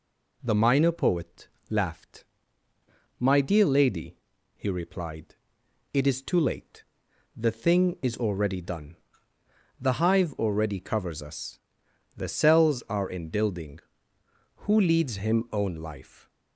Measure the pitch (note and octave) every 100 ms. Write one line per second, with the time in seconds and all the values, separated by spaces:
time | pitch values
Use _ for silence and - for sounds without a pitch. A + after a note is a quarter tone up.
0 | _ _ _ _ A#2+ G#2 A2+ C3+ E3 E3
1 | B2+ F2 - - - _ _ G#2+ F2+ D#2+
2 | _ - _ _ _ _ _ _ _ _
3 | _ _ B2+ C#3+ C#3 G#3 F#3 C#3 C#3 F2
4 | D2 - _ _ _ _ G2+ F2+ E2 -
5 | E2+ D#2+ D#2+ _ _ _ _ _ _ C#3
6 | C3+ B2+ - F3+ C3+ D2+ _ - _ _
7 | _ _ _ - A2+ - E3+ F3+ F3+ -
8 | B2 A2+ A2+ G2 G2+ F#2+ F2 E2 D2+ E2
9 | _ _ _ _ _ _ _ _ C3 A#2
10 | E3+ G3 E3+ - A2+ G#2 G#2+ G2 - A2
11 | F#2 D#2 D2 - - - _ _ _ _
12 | _ - F#2+ - D#3 D#3+ D#3+ B2+ - G#2+
13 | G2 F2+ D#2+ G#2 G#2+ F2 D2+ C#2+ _ _
14 | _ _ _ _ _ _ - G#3+ F3+ E3
15 | C#3+ G2+ G#2+ A2+ - G#2 G2+ D#2+ D#2+ C#2+
16 | - - _ _ _